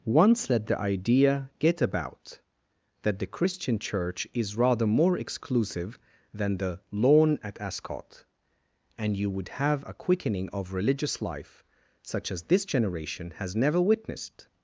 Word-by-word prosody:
Once 175 - +5
let 115 -4 +2
the - - 0
idea 125 +8 +3
get 165 +3 +3
about 95 - -3 0.6
that 105 -3 0
the 95 - -3
Christian 170 - -1
Church 95 0 -3
is 110 -3 -3
rather 120 -2 +3
more 165 +12 +4
exclusive 110 - -3 0.3
than 100 -2 -1
the 90 -2 -4
Lawn 150 +8 +5
at 100 -1 -9
Ascot, - - -8 0.7
and 105 -2 -1
you 100 0 -1
would 95 -2 -6
have 145 0 +1
a - - -10
quickening 110 - -1
of 95 -2 -5
religious 135 +10 -1
life - - -8 0.4
such - - -5
as 85 -2 -5
this 190 +3 +3
generation 90 - -3
has 95 -2 -5
never 150 +10 +3
witnessed. 220 +4 -1
110 Hz, 145 wpm, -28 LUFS, 100-150 Hz, 0.7 s, Once